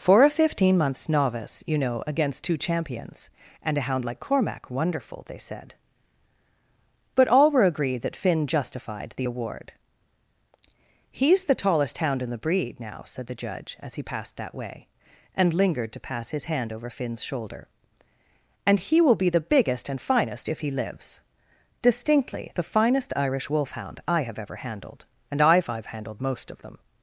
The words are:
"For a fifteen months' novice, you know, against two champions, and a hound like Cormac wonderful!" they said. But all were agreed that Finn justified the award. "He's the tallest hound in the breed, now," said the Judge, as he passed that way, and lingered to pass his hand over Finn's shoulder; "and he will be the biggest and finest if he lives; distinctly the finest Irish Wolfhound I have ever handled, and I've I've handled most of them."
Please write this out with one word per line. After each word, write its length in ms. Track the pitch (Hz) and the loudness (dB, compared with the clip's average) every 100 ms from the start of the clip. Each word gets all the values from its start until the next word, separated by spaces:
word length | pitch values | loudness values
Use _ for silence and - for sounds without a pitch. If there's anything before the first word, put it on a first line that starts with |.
| - | 6
"For 160 | 202 | 8
a 80 | 285 | 6
fifteen 480 | 294 311 - 190 185 | 4 0 4 4 4
months' 300 | 143 135 - | 2 -2 0
novice, 540 | 156 135 117 107 - - | 2 0 -2 -6 -8 -2
you 100 | 151 | -2
know, 260 | 131 120 - | 0 -2 -4
against 360 | 143 180 - | -2 -2 -2
two 140 | - 156 | -2 -2
champions, 720 | - 170 165 120 - - - _ - - | 0 -2 -2 -8 -10 -14 -18 _ -20 -8
and 160 | 156 147 | -2 -2
a 40 | |
hound 220 | 123 131 | 0 -2
like 160 | 120 123 | -2 -8
Cormac 520 | - 277 165 110 - | 0 2 2 -4 -8
wonderful!" 520 | 127 170 165 - - - | -2 -2 -2 -8 -14 -12
they 100 | - | -10
said. 380 | - 107 - - _ _ _ _ _ _ _ _ _ _ _ _ _ | -8 -10 -12 -20 _ _ _ _ _ _ _ _ _ _ _ _ _
But 140 | - 262 | 2 6
all 240 | 262 302 | 8 6
were 140 | 285 | 6
agreed 360 | 190 156 135 127 | 4 2 -2 -2
that 140 | 127 | -4
Finn 320 | - 190 160 147 | 0 0 2 2
justified 680 | 156 135 123 - 107 - | 0 -2 -8 -10 -10 -8
the 120 | - | -4
award. 480 | 127 120 113 - - _ _ _ _ _ _ _ _ _ - _ _ _ _ | -4 -2 -6 -6 -12 _ _ _ _ _ _ _ _ _ -20 _ _ _ _
"He's 320 | - 285 370 | -2 4 4
the 180 | - 269 | 4 2
tallest 360 | 196 160 139 - | 4 2 0 0
hound 260 | 156 135 | -2 0
in 60 | 123 | -4
the 80 | 117 | -4
breed, 420 | 156 185 123 - | -2 -2 -2 -8
now," 240 | 113 - | -12 -10
said 220 | - - 120 | -8 -6 -6
the 80 | |
Judge, 400 | 127 113 95 - - | -8 -8 -8 -12 -12
as 140 | 127 | -8
he 80 | - | -8
passed 340 | 135 117 104 - | -6 -6 -6 -8
that 180 | 107 | -10
way, 320 | 131 110 - _ _ _ _ _ | -8 -10 -12 _ _ _ _ _
and 180 | - 175 | 0 2
lingered 380 | 165 196 131 113 | 4 2 0 -4
to 160 | - - | -8 -8
pass 220 | 123 117 | -6 -4
his 160 | 151 | -4
hand 260 | - 147 113 | -2 -2 -4
over 180 | 113 120 | -6 -10
Finn's 360 | - 123 117 | -6 -6 -4
shoulder; 420 | - 131 110 - - _ _ _ _ _ _ _ _ _ | -4 -4 -6 -10 -16 _ _ _ _ _ _ _ _ _
"and 140 | - 202 | 2 2
he 220 | - 320 | 4 4
will 160 | 330 180 | 6 6
be 120 | 185 | 4
the 220 | 170 156 | 2 4
biggest 380 | 294 139 127 - | 4 4 0 -2
and 120 | 135 | -6
finest 460 | - 254 123 107 - | 0 0 0 -4 -4
if 140 | - | -2
he 100 | 147 | -2
lives; 480 | 135 107 - - - _ _ _ _ _ _ | -2 -4 -6 -12 -12 _ _ _ _ _ _
distinctly 720 | - - - 294 254 - - | 2 2 4 2 2 -8 -6
the 80 | - | -6
finest 480 | 160 214 226 262 - 135 | 0 2 4 2 0 0
Irish 320 | 139 135 - | 0 -2 0
Wolfhound 500 | 151 139 117 98 - - | -2 -2 -6 -10 -8 -2
I 140 | 170 | 0
have 180 | 120 110 | -2 -6
ever 160 | 104 | -8
handled, 500 | 95 123 104 - - - _ _ | -8 -8 -8 -10 -16 -20 _ _
and 120 | 143 | 2
I've 280 | 151 180 - | 6 6 2
I've 180 | 113 - | -8 -8
handled 340 | 110 107 107 | -10 -10 -6
most 300 | 131 135 - | -4 -4 -8
of 100 | - | -12
them." 180 | - - _ _ | -14 -18 _ _